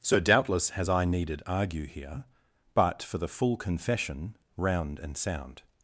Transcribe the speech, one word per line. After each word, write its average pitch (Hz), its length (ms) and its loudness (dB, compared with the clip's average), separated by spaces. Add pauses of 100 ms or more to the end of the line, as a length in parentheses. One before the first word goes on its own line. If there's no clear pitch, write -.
So, - 160 4
doubtless, 101 520 4
has 90 180 -2
I 90 160 4
needed 87 420 -2
argue 90 400 -4
here 73 380 -12 (500)
But 87 300 4
for - 140 -6
the 82 100 -2
full 123 300 0
confession 87 800 -4 (200)
round 87 420 0
and 73 200 -8
sound! 69 440 -6 (220)